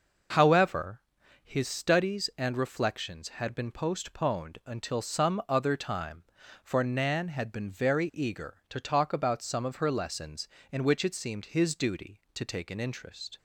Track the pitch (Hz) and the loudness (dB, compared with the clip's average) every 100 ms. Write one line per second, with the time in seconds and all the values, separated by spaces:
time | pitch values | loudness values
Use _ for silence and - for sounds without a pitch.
0 | _ _ _ 156 151 170 185 - 90 110 | _ _ _ 6 8 8 6 0 -6 -12
1 | _ _ _ _ _ 143 127 - - 170 | _ _ _ _ _ -4 -2 -2 4 4
2 | 190 202 - - 127 123 131 - 113 - | 4 -2 -6 -2 -2 0 -2 0 0 0
3 | - 82 82 - 120 120 120 - 160 185 | -10 -10 -12 -6 -6 -4 -6 -4 -4 -2
4 | - - 156 101 80 - - 117 - 120 | -8 -2 0 0 -4 -14 -10 -8 -2 -4
5 | - - 156 190 - 135 135 143 - 98 | -2 2 2 2 0 2 2 -2 -2 -4
6 | 80 82 _ _ - - - 131 123 127 | -4 -10 _ _ -20 -20 0 2 2 2
7 | 139 156 175 139 113 113 101 95 127 147 | 0 0 -2 -4 -4 -4 -8 0 2 2
8 | 170 - 131 95 78 _ _ 131 - 147 | 0 -2 -4 -2 -10 _ _ -10 0 2
9 | 151 156 131 117 - 123 127 - 156 127 | 2 0 0 0 -2 -2 -2 0 0 0
10 | 85 - 78 78 - - - 135 135 147 | -2 -6 -8 -10 -12 -14 -8 0 2 4
11 | 185 - 123 107 - 160 170 151 123 95 | 2 -2 -6 -6 -2 0 2 2 0 -2
12 | - 101 _ - - 95 87 98 123 - | -8 -16 _ -8 -4 -4 -6 -4 -4 -6
13 | - - - - | -14 -14 -14 -12